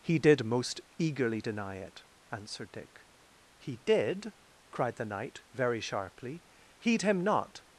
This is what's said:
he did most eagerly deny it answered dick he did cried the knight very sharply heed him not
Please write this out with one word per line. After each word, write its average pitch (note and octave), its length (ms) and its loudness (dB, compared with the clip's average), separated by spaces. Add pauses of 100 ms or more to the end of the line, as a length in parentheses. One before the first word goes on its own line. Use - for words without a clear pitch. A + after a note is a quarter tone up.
he E3 180 2
did D3 260 8
most B2 360 -2 (160)
eagerly B2+ 440 0
deny G#2 340 -6
it - 280 -14 (280)
answered G#2+ 420 -12
dick - 340 -16 (520)
he B2 280 -10
did G3 460 2 (400)
cried A#2+ 240 -2
the A#2 100 -4
knight G#2 360 -6 (120)
very A#2+ 260 0
sharply A#2 600 -8 (380)
heed A#3 220 2
him F#3+ 220 2
not E3+ 380 0 (160)